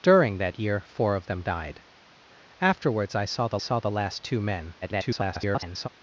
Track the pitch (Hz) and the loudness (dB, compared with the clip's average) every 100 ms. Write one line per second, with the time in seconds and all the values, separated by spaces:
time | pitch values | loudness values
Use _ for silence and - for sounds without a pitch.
0 | 180 190 131 98 92 - 107 101 - - | 8 8 6 2 -2 -2 -2 -2 -4 0
1 | 110 98 - 92 90 82 78 - - - | 2 2 -2 -4 -2 -4 -6 -12 -20 -20
2 | - - - - - - 185 185 151 110 | -20 -20 -20 -20 -20 0 2 2 0 0
3 | 101 104 101 - 117 101 - 117 104 104 | 0 -2 -2 -2 -2 -2 -2 -2 0 -2
4 | 101 - - 120 104 92 82 - 92 101 | -4 -6 -4 -2 0 -4 -8 -10 -4 -2
5 | 110 117 98 - 101 101 87 92 127 - | -2 -2 -2 -2 -2 -2 -4 -10 -12 -12